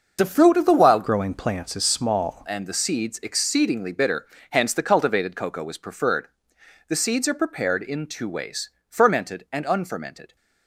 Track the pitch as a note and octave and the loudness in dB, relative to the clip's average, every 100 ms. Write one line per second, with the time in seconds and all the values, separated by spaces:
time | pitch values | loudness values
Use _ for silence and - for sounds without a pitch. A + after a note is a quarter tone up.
0 | _ - F#3 - E4+ F4 F4 E4+ D3+ A2 | _ -4 0 6 6 8 4 8 8 6
1 | G#2+ G#2+ G2 - A#2+ F#2 - G2+ - - | 2 0 0 -4 -4 -4 -6 -4 -2 -2
2 | A#2 G#2 F2 - - G2+ F#2 - - C3+ | 0 0 -2 -8 -8 -8 -6 -6 -4 -2
3 | A2+ - G#2+ - - C#4+ D4 A#2+ F#2 F2+ | -4 -6 -6 -4 -2 0 0 -2 -6 -2
4 | C3+ D#2 _ - - C3+ A#2+ - - F#3+ | -2 -2 _ -20 -2 0 0 -2 2 2
5 | C3+ G#2+ F#2 F2+ F2+ F2 D#2 - G2 - | 4 0 -2 -6 -8 -6 -10 -10 -16 -4
6 | C#3 D#2+ - _ _ _ - _ _ D#3+ | 0 0 -4 _ _ _ -20 _ _ -4
7 | - A#3+ C4 D4 D#4+ - F#2+ F#2 A#2+ D3 | 0 -2 -2 -4 -4 -2 -2 -2 -4 -8
8 | D3+ - A2 E2 A1 - - _ _ - | -8 -8 -6 -6 -8 -10 -12 _ _ 2
9 | A#3 C#3 F#2 F#2 - C#3+ D3 F#3+ F3 F#2 | 4 4 -4 -12 -8 -8 -4 -4 -4 -8
10 | C#2+ - - _ _ _ | -10 -14 -20 _ _ _